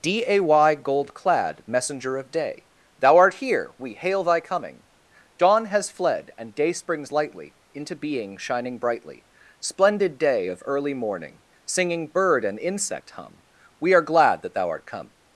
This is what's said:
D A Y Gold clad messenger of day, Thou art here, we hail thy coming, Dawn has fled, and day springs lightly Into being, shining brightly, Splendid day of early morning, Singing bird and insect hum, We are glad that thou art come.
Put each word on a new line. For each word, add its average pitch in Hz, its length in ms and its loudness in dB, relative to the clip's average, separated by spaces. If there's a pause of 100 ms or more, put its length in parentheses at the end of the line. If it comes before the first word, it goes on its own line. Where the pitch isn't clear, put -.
D 202 240 -2
A 202 140 2
Y 156 340 6
Gold 139 400 -4
clad 107 540 -2
messenger 127 500 -4
of 131 140 -12
day, 151 360 -6 (300)
Thou 156 200 8
art 185 180 8
here, 156 420 -4
we 127 160 -12
hail 190 300 -4
thy 170 160 0
coming, 127 460 -8 (520)
Dawn 208 280 4
has 202 260 -2
fled, 120 480 -2
and 113 160 -14
day 160 180 0
springs 151 380 -8
lightly 143 440 -6 (200)
Into 147 200 -10
being, 127 420 -6
shining 123 420 -6
brightly, 98 480 -6 (320)
Splendid 196 580 0
day 123 300 0
of 90 180 -8
early 143 300 -4
morning, 98 480 -8 (240)
Singing 170 400 -4
bird 170 360 0
and 104 140 -4
insect 175 540 -6
hum, - 320 -18 (360)
We 175 140 4
are 175 80 8
glad 147 400 4
that - 140 -10
thou 92 140 -2
art 78 180 -8
come. - 260 -14 (220)